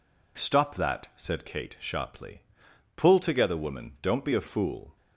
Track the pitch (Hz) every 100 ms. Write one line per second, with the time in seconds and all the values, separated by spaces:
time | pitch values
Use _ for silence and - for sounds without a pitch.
0 | _ _ _ - - 143 147 - 76 62
1 | - - - 80 - 78 62 - - 80
2 | 64 - 50 50 _ _ - - _ -
3 | 165 185 - 127 101 85 76 65 57 -
4 | 92 123 147 117 - 110 87 55 50 _
5 | _